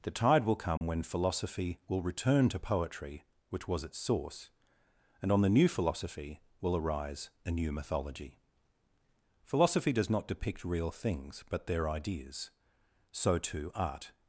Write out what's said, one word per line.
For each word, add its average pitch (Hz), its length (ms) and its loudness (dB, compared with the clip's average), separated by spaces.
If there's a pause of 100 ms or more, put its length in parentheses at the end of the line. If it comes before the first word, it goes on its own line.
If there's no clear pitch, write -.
The 95 80 -4
tide 123 340 4
will 110 100 4
come 82 320 -2
when 82 160 0
philosophy 90 720 -2 (100)
will 95 140 -2
return 127 480 2
to 92 100 -2
poetry, 82 680 -4 (260)
which - 180 -6
was 87 160 0
its - 140 -12
source, - 520 -4 (720)
and 98 100 2
on 101 100 6
the 98 80 6
new 147 180 8
philosophy 78 720 -2 (220)
will 90 140 2
arise 73 540 -4 (140)
a 87 80 -2
new 82 200 0
mythology. 71 680 -6 (1040)
Philosophy 160 480 4
does 110 180 2
not 107 180 0
depict - 360 -4
real 85 280 0
things, 73 580 -6
but - 160 -4
their 82 240 0
ideas; 78 600 -6 (640)
so 87 260 2
too, 80 360 -6
art. 76 380 -4 (160)